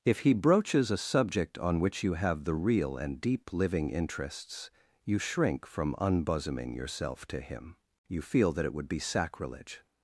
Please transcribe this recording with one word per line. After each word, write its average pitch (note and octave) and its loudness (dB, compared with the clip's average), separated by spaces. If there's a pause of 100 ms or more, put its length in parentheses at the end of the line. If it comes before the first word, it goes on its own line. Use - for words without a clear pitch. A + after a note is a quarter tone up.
If A#2 2
he C#3 6
broaches C#3+ 4
a G2+ 2
subject G2 0
on F2 2
which F#2+ 0
you F#2+ 2
have E2 0
the D#2+ 0
real D#2+ 2
and C2+ -4
deep B2 -2
living E2+ 2
interests, - -6 (340)
you G#2 0
shrink G2+ 0
from D2+ -2
unbosoming D2+ 0
yourself B1+ -8
to D2+ -6
him. C#2 -10 (320)
You E2 -4
feel G#2+ 4
that D#2 0
it C2 0
would D2 -6
be E2 -2
sacrilege. - -6 (220)